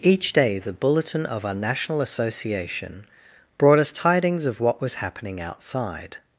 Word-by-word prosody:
"Each 185 Hz, 0 st, +4 dB
day 115 Hz, -10 st, +3 dB
the 100 Hz, -, -7 dB
'Bulletin' 155 Hz, -, 0 dB
of 110 Hz, -6 st, -6 dB
our 100 Hz, -1 st, -3 dB
national 125 Hz, +9 st, -2 dB
association 105 Hz, -6 st, -4 dB, 0.5 s
brought 145 Hz, +1 st, +8 dB
us 150 Hz, -1 st, +1 dB
tidings 175 Hz, -2 st, +2 dB
of 120 Hz, -3 st, -3 dB
what 120 Hz, 0 st, +2 dB
was 130 Hz, -2 st, -3 dB
happening 95 Hz, -1 st, -7 dB
outside. 85 Hz, -, -7 dB
120 Hz, 150 wpm, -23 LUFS, 100-150 Hz, 0.5 s, brought